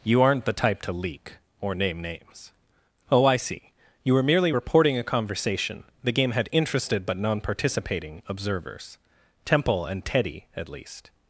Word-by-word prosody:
"You 115 +3 +4
aren't 130 -2 +5
the - - +1
type 100 -2 0
to 90 - -5
leak 85 -4 -8 0.2
or 100 -2 -3
name 90 -3 -1
names 85 -1 -12 0.6
oh, 125 +1 +7
I 135 -1 +7
see. - - -7 0.3
You 130 - +3
were 130 - +4
merely 165 +3 +4
reporting 150 +1 +4
a 120 - -3
conversation. 110 -7 -2 0.2
The 125 - +1
game 130 0 +2
had - - -1
interested, 135 -10 0
but 95 - -2
non 105 +1 -1
participating, 75 -4 -3
observers. 100 -2 -7 0.5
Temple - - +2
and 95 -1 -7
Teddy, - - -2
at - - -7
least." - - -14
110 Hz, 165 wpm, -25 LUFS, 95-130 Hz, 0.6 s, oh